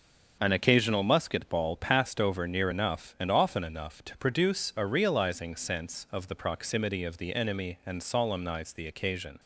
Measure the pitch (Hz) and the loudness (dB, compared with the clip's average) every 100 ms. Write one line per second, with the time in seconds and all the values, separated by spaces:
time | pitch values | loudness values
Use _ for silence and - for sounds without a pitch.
0 | _ - _ _ 98 95 - 123 110 107 | _ -20 _ _ 2 6 6 6 6 2
1 | 98 156 - 92 - 85 80 85 - 131 | 4 2 2 -6 -2 0 0 -2 2 2
2 | 127 - 101 90 87 92 95 90 104 80 | 2 0 0 0 -2 0 0 0 -2 -2
3 | - - 92 113 185 - 82 80 76 - | -10 -6 2 4 4 0 -4 -8 -10 -12
4 | - - 131 123 185 190 - - 101 139 | -18 -4 -2 2 2 0 -4 -4 -2 2
5 | 208 131 92 87 85 82 - 87 82 - | 2 2 0 -2 -6 -8 -4 -4 -4 -12
6 | - 101 92 92 98 82 - 113 104 95 | -8 -8 -6 -6 -4 -4 -4 -2 0 -2
7 | 87 82 85 117 110 98 90 87 - 90 | -4 -6 -6 -2 -2 -2 -6 -8 -8 -8
8 | - 120 117 92 87 82 82 - 80 - | -2 0 0 -2 -2 -6 -8 -10 -10 -4
9 | 98 92 78 64 | -2 -2 -8 -12